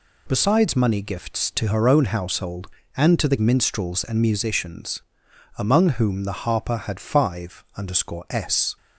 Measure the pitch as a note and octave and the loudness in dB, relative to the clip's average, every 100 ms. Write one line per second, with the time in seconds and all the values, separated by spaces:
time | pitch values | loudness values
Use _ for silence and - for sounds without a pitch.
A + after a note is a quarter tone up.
0 | _ _ - C3 G3 A3 G#3+ B2+ B2 G#2 | _ _ -2 0 2 4 4 2 2 0
1 | G2+ F2+ - - - - A2 A2 A#2 D3+ | -4 -8 -8 -6 -6 -2 0 2 4 4
2 | A#2 G#2 F#2 - F2+ F2+ - - _ - | 4 -2 -4 -4 -6 -8 -12 -18 _ 2
3 | D#3 F3 C#3 B2+ A2 B2+ - - F2+ F2+ | 4 4 2 2 4 2 0 -4 -4 -4
4 | - A2+ A2+ G#2 A2+ G2+ - E2 - - | -2 0 2 0 -2 -4 -6 -12 -10 -12
5 | _ _ _ - _ - G#2 C#3+ F#3 B2 | _ _ _ -20 _ -6 2 4 4 2
6 | G#2+ F#2+ G2 F#2 - A2+ - A#2 - G2 | 0 0 -4 -4 -2 -2 -2 -6 -4 -8
7 | - D3 A2+ F2 F2+ - _ - F#2+ F2+ | 0 2 2 -4 -12 -14 _ -10 -4 -4
8 | - E2+ - A#2 F#2+ - - - _ | -4 -8 -6 -6 -2 -4 -4 -8 _